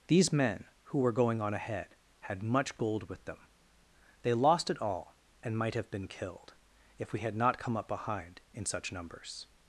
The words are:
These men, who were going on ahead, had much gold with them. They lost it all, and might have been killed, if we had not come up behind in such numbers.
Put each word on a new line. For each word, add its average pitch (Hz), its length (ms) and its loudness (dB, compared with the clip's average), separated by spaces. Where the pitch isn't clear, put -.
These 160 260 6
men, 123 320 2
who - 140 -2
were 127 140 6
going 113 300 4
on 104 120 0
ahead, 98 420 -6
had 98 200 -6
much 127 360 0
gold 107 320 -2
with 92 160 -12
them. 82 140 -10
They 120 120 0
lost 147 360 4
it 165 120 -2
all, 95 340 -4
and 113 140 -2
might 113 160 0
have 110 160 -4
been 98 180 -6
killed, - 460 -10
if - 140 -8
we 107 80 -4
had 107 160 -4
not 120 240 2
come 113 180 -4
up 101 100 -6
behind 95 540 -6
in 101 120 -8
such - 260 -6
numbers. - 560 -12